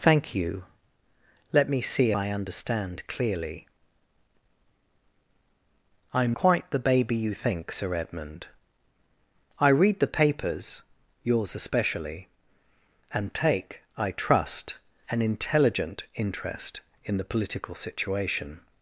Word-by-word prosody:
"Thank 155 -3 +5
you. 90 0 -3 0.9
Let 145 -2 +6
me 135 -2 +1
see 125 -1 +4
I 100 0 -1
understand 100 -1 -2
clearly. 105 -10 -3 2.5
I'm 120 -2 +2
quite 180 +8 +4
the 135 -3 -1
baby 125 -2 +4
you 110 -2 -1
think, 95 -8 -3
Sir 90 -3 -2
Edmund. 80 -1 -7 1.1
I 145 - +8
read 190 +9 +5
the - - +1
papers 150 -1 +1 0.4
yours 115 -5 +1
especially - - -1 0.8
and - - -3
take, - - 0
I - - -1
trust, - - +1 0.3
an 120 -1 0
intelligent 115 +3 +2
interest 100 -4 -4 0.2
in 100 -2 -1
the 95 - -4
political 105 -1 -2
situation. 95 -6 -2
110 Hz, 105 wpm, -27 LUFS, 95-130 Hz, 2.5 s, I